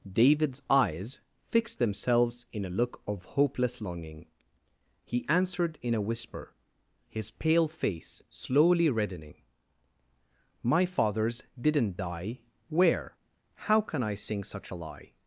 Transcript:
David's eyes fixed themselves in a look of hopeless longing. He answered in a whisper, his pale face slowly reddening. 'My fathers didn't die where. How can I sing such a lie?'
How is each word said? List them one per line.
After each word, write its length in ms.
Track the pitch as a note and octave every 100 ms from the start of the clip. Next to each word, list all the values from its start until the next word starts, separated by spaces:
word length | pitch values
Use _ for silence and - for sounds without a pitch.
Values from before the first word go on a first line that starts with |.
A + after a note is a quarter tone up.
| G2+
David's 520 | G2 B2+ D3+ D3+ B2+ -
eyes 520 | C#3 G#2 D#2+ A2 - _ _ _
fixed 320 | A3+ A3+ -
themselves 680 | A2+ G2+ - A#2+ A#2+ A#2 -
in 140 | A2
a 40 | F#2+
look 320 | F#2 A#2+ - -
of 180 | G2+
hopeless 560 | - - C#3 - B2 -
longing. 460 | G2 F2 D#2+ D#2 - _ _ _ _ _ _ _
He 220 | _ A#2+ -
answered 500 | E3 F#3 - E3+ D#3+
in 120 | A#2+
a 80 | A2+
whisper, 520 | G2+ A#2 - D#2+ C#2+ _ _ _ _ _ _
his 220 | A2 G#2+
pale 360 | _ D#3+ E3 D#3
face 560 | - A#2+ E2+ - - _
slowly 600 | - - C3 E3+ F3 E3
reddening. 460 | A2 G#2 F2 D2+ - _ _ _ _ _ _ _ _ _ _ _ _
'My 220 | A#2+ D#3+
fathers 580 | F3+ - A2 G#2 A2 A#2+ - B2
didn't 380 | C#3 D3+ A2 F2
die 460 | F2+ E2+ F#2+ B2+ _ _ _
where. 480 | D#3 F3+ F#2+ C2+ _ _ _ _ _ -
How 160 | G#3+
can 220 | G#3+ D3
I 100 | A2
sing 300 | G#2 - G#2
such 280 | F#2+ G2+ -
a 60 | F2
lie?' 380 | D#2+ D2 D#2 _